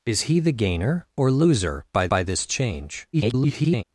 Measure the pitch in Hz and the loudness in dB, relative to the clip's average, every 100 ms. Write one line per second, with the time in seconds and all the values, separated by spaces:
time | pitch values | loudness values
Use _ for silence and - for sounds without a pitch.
0 | - 107 - 170 165 120 98 85 120 175 | -2 -4 0 0 0 0 -2 0 -2 -2
1 | - - 131 135 170 123 87 71 - 98 | -6 -2 2 4 4 4 0 -6 -4 -2
2 | 90 95 92 90 - - 127 76 73 - | 2 0 0 -4 -4 -2 -2 -4 -10 -16
3 | - 160 151 127 143 - 151 151 - | -4 0 0 2 0 0 0 0 -2